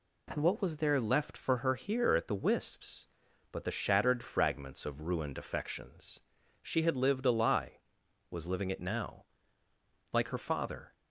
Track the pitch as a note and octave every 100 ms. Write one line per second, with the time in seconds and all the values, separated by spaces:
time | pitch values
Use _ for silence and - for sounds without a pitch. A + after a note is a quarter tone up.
0 | _ _ - D3 D#3 G#3 F3+ D3+ D3+ C#3+
1 | A2 C3+ - - - B2 C3 B2+ - A#3
2 | - E2 - G2+ D3 A#3 - - - -
3 | - _ _ _ _ E2+ F2+ - - G2+
4 | A#2+ B2 - - D#2+ D2 C2+ C2+ D2+ C#2
5 | D#2+ E2+ D2 C#2+ - D#2 - - A1+ E2+
6 | - - _ _ _ _ - E3 E3 C3+
7 | C3 C3+ B2+ A2+ A#2 A2 C2 - _ _
8 | _ _ _ F2 D#2+ F2+ F#2+ F#2+ F2+ A2+
9 | F#2 - - _ _ _ _ _ _ _
10 | _ A#2 A#2+ E3+ - D#3+ B2 D2+ - _
11 | _